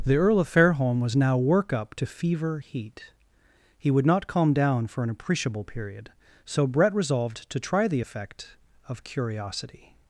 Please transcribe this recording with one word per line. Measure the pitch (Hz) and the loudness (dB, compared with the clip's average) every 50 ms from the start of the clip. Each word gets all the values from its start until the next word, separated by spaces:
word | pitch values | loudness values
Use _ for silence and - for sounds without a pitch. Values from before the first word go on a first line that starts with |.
| - | 2
The | 131 135 | 2 2
Earl | 147 175 208 220 196 | 4 4 4 4 2
of | 165 - | 0 2
Fairholme | - 170 165 180 170 135 131 123 123 123 | 6 6 6 6 4 2 0 0 2 0
was | 120 120 113 | 0 2 2
now | 139 135 131 131 | 2 4 4 2
work | 127 127 135 175 196 190 - | 2 2 2 2 2 0 0
up | 135 113 107 - - | -4 -6 -6 -8 -6
to | - 135 | -8 -8
fever | - - - - 170 170 156 160 160 160 | -8 -6 -4 -2 -2 -2 -2 -4 -6 -6
heat. | 151 135 - - 131 104 110 _ - - - _ _ _ _ _ _ _ _ _ _ _ _ _ | -8 -10 -10 -10 -10 -10 -10 _ -20 -20 -20 _ _ _ _ _ _ _ _ _ _ _ _ _
He | _ - 147 | _ -2 2
would | 131 135 131 | 2 4 4
not | 156 175 196 - - | 4 2 2 0 -2
calm | - 180 165 151 | 0 2 4 4
down | 139 143 143 143 131 120 117 | 4 4 2 2 2 0 -2
for | 107 - - | -4 -4 -4
an | 120 113 | -4 -4
appreciable | 110 - - - 180 - - 131 107 107 101 | -4 -6 -2 -4 -2 -2 -2 -4 -4 -6 -10
period, | - - - 107 101 98 104 110 - _ _ _ _ _ _ _ | -8 -10 -10 -10 -10 -12 -14 -18 -20 _ _ _ _ _ _ _
so | - - 151 143 131 | -4 0 0 0 2
Brett | 127 147 180 214 196 | 4 4 4 4 2
resolved | 208 180 135 143 123 120 117 110 - - _ | 0 -2 0 -2 -2 -2 -4 -6 -12 -16 _
to | - 135 | -8 -8
try | - - - 190 220 214 | -6 -2 0 0 0 0
the | 165 | 0
effect | 127 113 - - 107 101 - - - - - - _ _ _ _ - _ - | -2 -4 -6 -10 -14 -14 -14 -16 -20 -20 -20 -20 _ _ _ _ -20 _ -12
of | 123 - _ | -12 -12 _
curiosity. | - - 139 123 113 107 107 101 98 - - - 123 - - - - _ _ _ | -8 -6 -4 -4 -4 -4 -6 -8 -8 -10 -10 -12 -12 -18 -20 -20 -20 _ _ _